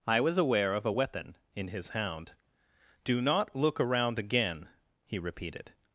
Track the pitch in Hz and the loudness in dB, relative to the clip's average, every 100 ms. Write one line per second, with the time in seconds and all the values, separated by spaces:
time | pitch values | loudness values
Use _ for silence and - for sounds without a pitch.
0 | - 113 147 175 147 110 98 101 110 107 | 4 4 4 2 4 4 4 2 0 0
1 | 131 92 - - _ - 95 98 - 110 | 0 -4 -10 -18 _ -8 -6 -6 -6 -4
2 | 101 80 82 - _ _ _ _ _ _ | -4 -6 -12 -20 _ _ _ _ _ _
3 | - 123 127 175 208 135 151 - 123 123 | -2 0 2 0 0 0 0 2 0 2
4 | 120 117 104 123 101 80 - _ _ _ | 0 -2 0 2 2 -4 -12 _ _ _
5 | _ 101 85 - 85 78 - _ _ | _ -6 -4 -6 -10 -10 -16 _ _